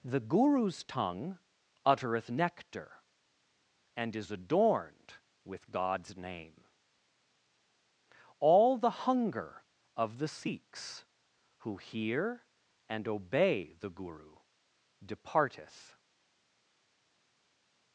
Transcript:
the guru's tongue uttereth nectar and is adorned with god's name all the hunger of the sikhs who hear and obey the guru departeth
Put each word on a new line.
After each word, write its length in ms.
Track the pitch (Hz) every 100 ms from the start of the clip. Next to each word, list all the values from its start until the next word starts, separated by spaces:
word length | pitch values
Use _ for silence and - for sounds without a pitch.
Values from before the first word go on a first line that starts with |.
the 160 | 127 131
guru's 640 | 113 170 285 277 208 -
tongue 540 | - 131 98 87 156 185 _ _ _ _
uttereth 460 | 135 135 123 113 -
nectar 720 | 123 175 - - 104 76 - _ _ _ _ _ _ _ _ _
and 200 | - 113
is 160 | 110 95
adorned 840 | 101 90 170 226 135 82 - - - _ _
with 240 | 101 95 -
god's 480 | 104 92 95 85 92
name 460 | 90 87 80 - _ _ _ _ _ _ _ _ _ _ _ _ _ _ _ - - _
all 380 | 147 180 233 262
the 280 | 233 -
hunger 580 | - 254 226 110 78 - _ _ _
of 220 | - 110 117
the 100 |
sikhs 760 | 151 - - 233 _ - - - - _ _ _ _ _
who 160 | 113
hear 680 | 95 - 113 110 127 214 240 _ _ _ _ _
and 220 | 110 107
obey 640 | 107 90 135 190 120 80
the 160 | - 101
guru 480 | 87 90 78 76 76 _ _ _ _ _ _
departeth 920 | 101 107 - 160 135 - 78 - - - _ _ _ _ _ _ _ _ _ _ _ _ _ _ _ _ _ _ _